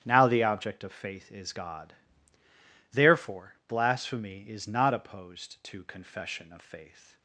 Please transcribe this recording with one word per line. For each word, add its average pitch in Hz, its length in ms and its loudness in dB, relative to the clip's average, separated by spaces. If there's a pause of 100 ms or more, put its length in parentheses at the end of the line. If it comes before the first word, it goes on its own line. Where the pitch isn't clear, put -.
Now 127 220 8
the 117 160 4
object 107 400 -2
of 98 80 -14
faith 98 400 -12
is 98 220 -14
God. 82 440 -12 (960)
Therefore 123 640 4 (140)
blasphemy 113 800 -2
is 110 200 -12
not 123 260 2
opposed 92 680 -14
to 95 200 -16
confession 92 720 -14
of 85 80 -20
faith. - 520 -20 (100)